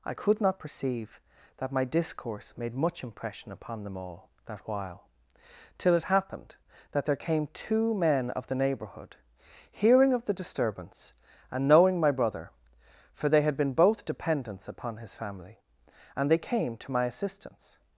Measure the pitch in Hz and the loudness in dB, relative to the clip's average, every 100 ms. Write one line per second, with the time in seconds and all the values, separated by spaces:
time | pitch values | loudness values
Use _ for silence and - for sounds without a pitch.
0 | - 175 - 208 202 185 147 - 135 120 | -8 -2 0 2 2 -2 -8 -4 -2 -4
1 | 107 - _ _ - - 135 135 131 156 | -8 -16 _ _ -20 -8 -2 -2 0 0
2 | 165 - 123 104 - - 120 123 165 - | 0 -4 -8 -8 -10 -8 -6 -2 -2 -2
3 | 120 - 110 - - 98 - 110 101 95 | -12 -8 -10 -10 -12 -12 -10 -8 -6 -8
4 | 92 85 - _ - 107 - 104 95 87 | -8 -12 -18 _ -14 -12 -6 -6 -6 -10
5 | _ _ _ - - - - - 185 170 | _ _ _ -20 -20 -20 -20 0 2 2
6 | - 190 - 78 - - _ - - 143 | 2 0 0 -14 -14 -20 _ -20 -4 -2
7 | 143 143 - 156 151 - - 220 226 214 | 0 -2 0 0 0 -4 0 0 2 2
8 | 165 139 123 - - 131 135 131 104 - | 2 2 0 -6 -4 0 0 -2 -8 -14
9 | - - _ _ - - - - 214 254 | -16 -20 _ _ -20 -20 -20 2 6 8
10 | 269 247 - 185 170 - 117 98 87 - | 6 2 -2 -2 -2 0 0 -2 -14 -14
11 | - _ _ - - 127 135 151 185 185 | -16 _ _ -20 -8 -2 6 8 8 4
12 | 156 127 113 98 85 _ _ _ - - | 0 2 0 -2 -12 _ _ _ -20 -20
13 | _ - 147 151 151 139 139 131 185 220 | _ -4 2 4 4 0 0 6 4 4
14 | - 135 - 151 120 98 - - 120 110 | -6 -6 -2 -2 -2 -10 -12 -8 -8 -8
15 | 113 - 107 98 90 - _ _ _ - | -12 -8 -8 -8 -14 -18 _ _ _ -20
16 | - - 143 165 - 233 139 117 - 127 | -12 -2 2 2 2 -2 -2 -4 -4 -2
17 | 123 - 202 - - - - - _ | -2 -2 -6 -6 -12 -14 -20 -20 _